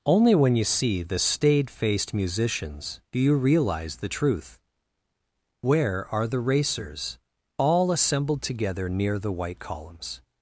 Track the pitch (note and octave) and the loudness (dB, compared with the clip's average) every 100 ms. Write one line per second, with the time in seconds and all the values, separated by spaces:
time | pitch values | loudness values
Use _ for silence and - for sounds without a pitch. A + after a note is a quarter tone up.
0 | - F#3 A#3 F#3+ C3+ A#2 G#2 - B2 F#2 | 4 6 6 6 6 4 2 0 0 -2
1 | E2+ F#2 - - D3 D3 C3+ - A2 G#2 | -2 -2 -2 2 4 4 0 -2 -2 0
2 | - G#2+ F#2 F#2 A#2 - D#2 D2 - - | -2 -2 -2 0 -2 -2 -8 -10 -14 -16
3 | _ B2 C3+ D3 C3 E3 A#2+ D#2+ D#2+ - | _ 0 2 4 4 4 2 -2 -6 -8
4 | G2+ - D3 F2+ - - _ _ _ _ | -8 0 0 0 -6 -20 _ _ _ _
5 | _ _ _ _ _ _ B2 D#3 B2 F#2 | _ _ _ _ _ _ 0 2 2 -4
6 | - G#2+ A2+ B2+ A#2+ C#3 D3 - F#2 D2+ | -4 -4 -2 -2 0 0 0 -4 -10 -10
7 | - - _ _ _ - C#3 F3 F3+ E3+ | -12 -14 _ _ _ -2 2 2 2 0
8 | - C#3+ C#3+ D3 - A#2+ G2+ F#2 F2+ F#2+ | 0 0 -2 -4 -4 -4 -4 -2 -4 0
9 | G2+ G#2 G#2 F2 F2 F2 - D#2 D#2+ E2+ | 0 0 -4 -4 -6 -8 -10 -12 -12 -14
10 | - - _ _ | -14 -14 _ _